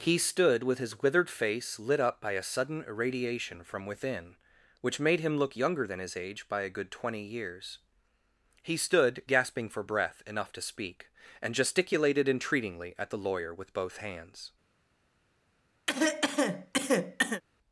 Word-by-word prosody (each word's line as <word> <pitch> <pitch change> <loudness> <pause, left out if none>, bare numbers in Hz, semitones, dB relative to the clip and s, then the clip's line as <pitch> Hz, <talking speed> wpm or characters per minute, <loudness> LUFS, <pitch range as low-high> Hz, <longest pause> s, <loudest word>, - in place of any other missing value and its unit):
He 165 +1 +5
stood, 170 -7 +5
with 130 0 +1
his 115 -4 -5
withered 175 +6 +5
face 110 +3 -1
lit 130 +7 +1
up 120 -2 +2
by 105 - -3
a 95 -1 -1
sudden 155 +10 -2
irradiation 120 -5 -3
from 95 +3 -9
within, 100 -4 -6 0.5
which 125 +2 -1
made 160 +4 +5
him 160 -2 0
look 140 -1 0
younger 180 - +1
than 95 -2 -6
his 90 -1 -7
age 95 +3 -8
by 105 -1 -1
a 100 - -2
good 100 +1 -7
twenty 110 -4 -5
years 100 -5 -8 0.8
he 165 - -2
stood, 125 -4 +4
gasping 125 -3 +3
for 105 - -6
breath 105 +1 -1
enough - - -4
to - - -12
speak, - - -7 0.3
and 115 - -3
gesticulated 145 - +4
entreatingly 110 - 0
at 105 - -5
the - - -3
lawyer 95 -4 -3
with 95 +2 -14
both 90 -1 -4
hands. 95 -3 -11
115 Hz, 150 wpm, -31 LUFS, 100-135 Hz, 0.8 s, He